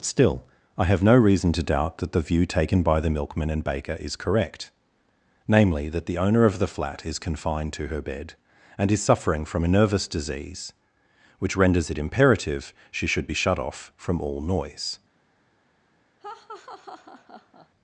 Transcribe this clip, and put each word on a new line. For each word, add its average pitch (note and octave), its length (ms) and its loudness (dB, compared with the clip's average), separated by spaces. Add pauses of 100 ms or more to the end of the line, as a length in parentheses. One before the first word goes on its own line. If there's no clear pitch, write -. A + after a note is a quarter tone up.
Still, F2 400 2 (360)
I F#2+ 60 2
have F2 180 4
no A2 120 8
reason G2 380 6
to E2+ 100 0
doubt D#2 360 -2
that F2+ 120 -6
the F2+ 100 2
view E2+ 260 2
taken F2 340 2
by D#2+ 180 2
the D#2+ 120 0
milkman D2+ 400 -4
and D#2 120 -4
baker C#2+ 360 -6
is D2 160 -10
correct, - 560 -4 (760)
namely, F2+ 420 4
that D#2+ 180 -4
the F2 100 -4
owner G#2 260 4
of G2 140 4
the F#2 100 0
flat C#2+ 380 -8
is D#2+ 140 -6
confined D#2 540 -4
to D2 140 -8
her D2 140 -6
bed C#2+ 320 -10 (460)
and G2 120 2
is G#2 120 0
suffering E2 420 0
from E2+ 180 -4
a E2+ 80 2
nervous G2+ 360 2
disease, D2+ 680 -10 (640)
which - 180 -4
renders F2+ 360 4
it D2+ 80 -4
imperative D#2+ 760 0 (160)
she - 160 -6
should D#2+ 220 -4
be D2+ 80 -8
shut D#2+ 260 0
off - 380 -10
from E2+ 240 -4
all C#2+ 180 -6
noise. D#2 600 -6 (2750)